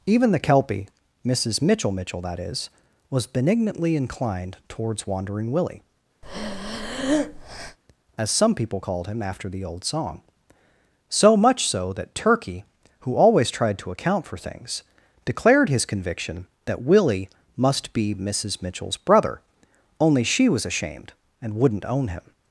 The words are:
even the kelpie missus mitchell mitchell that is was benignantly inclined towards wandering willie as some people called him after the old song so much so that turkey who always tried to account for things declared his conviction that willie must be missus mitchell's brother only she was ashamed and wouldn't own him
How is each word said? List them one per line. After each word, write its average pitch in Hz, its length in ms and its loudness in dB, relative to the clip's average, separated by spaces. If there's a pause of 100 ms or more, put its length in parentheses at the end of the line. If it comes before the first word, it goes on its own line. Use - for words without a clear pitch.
even 240 240 4
the 165 80 2
kelpie 107 480 2 (360)
missus 123 380 -2
mitchell 160 300 2
mitchell 92 300 -6
that 90 180 -6
is 92 300 -8 (420)
was 131 160 -2
benignantly 165 680 0
inclined 101 640 -4 (100)
towards 113 400 -6
wandering 101 460 -4
willie 160 300 -4 (2250)
as 110 140 -2
some 220 240 2
people 104 260 -4
called 90 300 -6
him 110 140 -6
after 95 260 -8
the 95 160 -8
old 85 220 -10
song 131 360 -6 (840)
so 214 300 6
much 240 280 4
so 92 280 -4
that 98 200 -8
turkey 220 520 0 (360)
who 123 140 -4
always 170 340 6
tried 104 280 0
to 92 140 -10
account 170 340 -2
for 92 100 -12
things - 480 -12 (400)
declared 254 460 4
his 127 160 2
conviction 87 600 -6 (200)
that 101 160 -4
willie 127 480 4 (260)
must - 380 0
be 104 200 0
missus 98 480 -6
mitchell's 92 360 -8
brother 170 420 4 (580)
only 147 260 4
she 254 260 2
was 127 160 0
ashamed 76 480 -8 (280)
and 110 140 -6
wouldn't 110 300 2
own 127 240 -2
him 87 140 -8 (260)